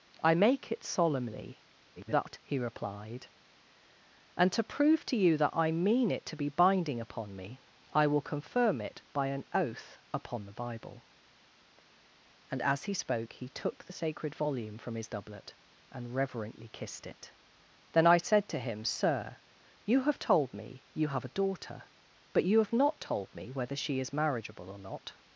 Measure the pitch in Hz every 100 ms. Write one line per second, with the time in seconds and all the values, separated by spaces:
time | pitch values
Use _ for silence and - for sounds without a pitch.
0 | _ - 160 170 208 269 - - - -
1 | 170 139 120 110 - - _ _ _ -
2 | - 143 - - - 139 120 - 110 101
3 | 110 120 - _ _ _ _ _ _ -
4 | - - _ - 180 - 220 - 294 320
5 | - 233 180 151 151 - 160 165 190 247
6 | 226 127 - 143 147 - 180 196 160 120
7 | 113 - 104 95 95 127 - _ - 156
8 | 151 147 - 147 - 247 240 131 104 -
9 | - 143 135 139 - 190 139 117 - -
10 | _ 139 - 117 101 104 120 113 101 107
11 | _ _ _ _ _ _ _ - _ -
12 | _ _ _ _ _ 135 143 139 - 196
13 | - 120 113 - 127 - 190 - - -
14 | 160 156 151 - 151 131 107 107 - 113
15 | 110 107 104 104 - - _ - _ 127
16 | 120 127 135 120 107 - 113 - - -
17 | - - - - - _ _ _ _ 165
18 | 165 175 - 214 - 143 120 107 113 -
19 | 180 127 110 120 - - - - - 262
20 | 262 - - 180 135 104 107 123 _ 151
21 | 151 135 123 - 196 185 - 104 - _
22 | _ _ _ - 175 220 214 233 285 -
23 | - 113 95 85 95 135 123 139 - 131
24 | 131 143 156 123 110 107 92 101 95 131
25 | - - _